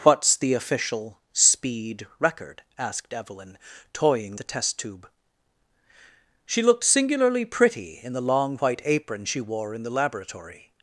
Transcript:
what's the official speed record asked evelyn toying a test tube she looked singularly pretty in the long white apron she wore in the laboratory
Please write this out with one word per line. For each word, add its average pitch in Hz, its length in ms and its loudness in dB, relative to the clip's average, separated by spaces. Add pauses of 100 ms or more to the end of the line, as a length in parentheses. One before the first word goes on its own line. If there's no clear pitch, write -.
what's - 320 6
the 131 180 0
official 113 640 -4 (120)
speed 110 760 2 (120)
record 110 440 -2 (140)
asked - 360 -8
evelyn 95 440 -12 (360)
toying 113 460 2
a - 60 -12
test - 340 -6
tube 95 280 -12 (1400)
she - 180 -2
looked 233 200 6
singularly 262 640 2
pretty 107 580 0
in 123 100 -10
the 127 80 -4
long 135 360 2
white 127 280 0
apron 143 400 -2
she 131 160 -4
wore 110 320 -6
in 113 100 -8
the 117 80 -6
laboratory 101 800 -6 (120)